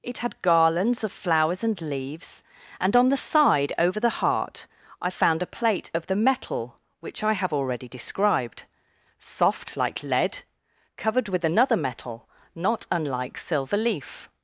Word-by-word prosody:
It 245 -1 -6
had 240 - -5
garlands 175 +7 +3
of 215 - -2
flowers 165 +2 +1
and 220 -4 0
leaves, 145 -1 -6 0.4
and 190 +5 +1
on 250 +1 +6
the 275 - +2
side 265 - +3
over 180 +5 +2
the 235 +2 +3
heart - - -1 0.4
I 180 - 0
found 165 -2 +2
a 180 - -2
plate 225 -5 -1
of 165 0 -3
the 190 - 0
metal 215 - 0 0.2
which 170 +5 -8
I 215 0 +3
have 185 -4 -2
already 130 -3 -2
described, 125 - -1 0.5
soft - - -1
like - - -2
lead, - - 0 0.5
covered 220 0 0
with 180 -2 -1
another 230 +10 +4
metal, 120 - -5 0.3
not 200 +7 -1
unlike 135 -7 -2
silver 150 +4 -1
leaf. 215 - -3
180 Hz, 155 wpm, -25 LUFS, 145-220 Hz, 0.5 s, on